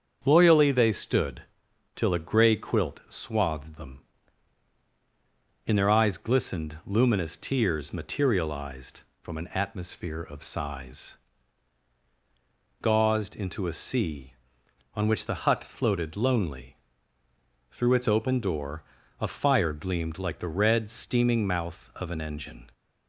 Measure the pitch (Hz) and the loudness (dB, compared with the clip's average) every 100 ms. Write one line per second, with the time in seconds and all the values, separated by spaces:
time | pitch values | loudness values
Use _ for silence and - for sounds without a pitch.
0 | _ _ 135 160 175 156 147 127 113 104 | _ _ 4 6 8 8 6 6 4 2
1 | - 110 73 65 - _ _ _ _ - | 0 0 0 -6 -18 _ _ _ _ -2
2 | 107 87 80 110 113 107 - 113 78 - | 0 0 2 4 4 4 0 0 0 -6
3 | - - - 110 87 78 76 76 69 69 | -12 -10 -4 0 0 -2 -8 -12 -12 -14
4 | _ _ _ _ _ _ _ _ _ _ | _ _ _ _ _ _ _ _ _ _
5 | _ _ _ _ _ _ - 104 101 107 | _ _ _ _ _ _ -2 2 4 4
6 | 110 90 - 127 - 87 78 78 - 101 | 2 0 0 0 0 -4 -6 -8 -2 2
7 | 127 101 82 - - 135 101 78 73 85 | 4 2 -2 -6 -4 0 0 0 -4 -8
8 | - - 143 98 80 73 71 65 65 - | -8 -2 0 2 0 -4 -8 -10 -14 -18
9 | _ _ - 80 85 92 98 92 87 - | _ _ -8 -8 -4 -4 -4 -6 -10 -8
10 | 85 80 - 73 - - 73 69 65 67 | -8 -8 -8 -8 -6 -4 -4 -8 -10 -12
11 | - - _ _ _ _ _ _ _ _ | -12 -16 _ _ _ _ _ _ _ _
12 | _ _ _ _ _ _ _ _ 113 110 | _ _ _ _ _ _ _ _ 2 4
13 | 110 110 101 - 95 - 90 80 - 131 | 4 2 -2 -6 -6 -2 -4 -2 -2 -2
14 | 87 73 65 _ _ _ _ _ _ - | -2 -4 -12 _ _ _ _ _ _ -2
15 | 107 110 - 92 - 123 - - 120 90 | 0 0 -2 -2 0 0 -4 -2 0 0
16 | 80 92 127 123 85 67 64 _ _ _ | -2 -2 0 0 -2 -6 -14 _ _ _
17 | _ _ _ _ _ _ _ - 120 123 | _ _ _ _ _ _ _ -2 2 2
18 | 123 107 127 127 98 78 71 76 _ _ | 2 2 2 0 0 -2 -4 -8 _ _
19 | _ _ 107 - 143 127 82 76 92 87 | _ _ -6 0 2 4 2 -2 -2 -2
20 | 82 80 92 80 87 82 107 117 107 - | -2 -4 -6 -4 -4 2 4 2 0 -4
21 | - 123 120 117 101 90 85 - - - | 0 2 2 2 0 0 -2 -8 -20 -8
22 | 85 82 78 76 - 60 57 _ _ _ | -6 -4 -6 -6 -10 -14 -18 _ _ _